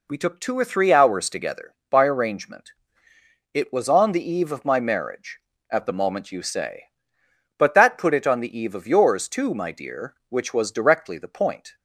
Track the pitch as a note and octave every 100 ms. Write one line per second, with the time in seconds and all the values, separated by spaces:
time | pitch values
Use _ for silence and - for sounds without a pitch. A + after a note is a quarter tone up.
0 | _ D3 F3 - - B3+ B3 G3 F#3+ D3+
1 | C3 F#2+ - F2+ E2 - - _ _ C3
2 | C#3 C3+ A2+ G2 - - - _ _ _
3 | _ _ _ _ _ C#3+ - B2+ A#2+ E3
4 | G#3+ F3 E3 F3 D#3+ C#3+ C#3+ C3 A#2 G2+
5 | B1 G1+ - - _ _ _ A2 - F#2
6 | G2 G2 F#2+ F#2 - F#2+ C#2+ - _ _
7 | _ _ _ _ _ _ C#3+ G3 A#3+ A#3+
8 | F3 C#3+ C#3 B2 A#2 A#2 A2+ F#2+ F#2 F3+
9 | E3+ F#2+ - - C4+ B2+ E2+ D#2+ C2+ B1+
10 | B2 _ _ B2 A#2+ A#2+ G#2+ A#2 A#2 D#3+
11 | - E2 F2 - G3 - - _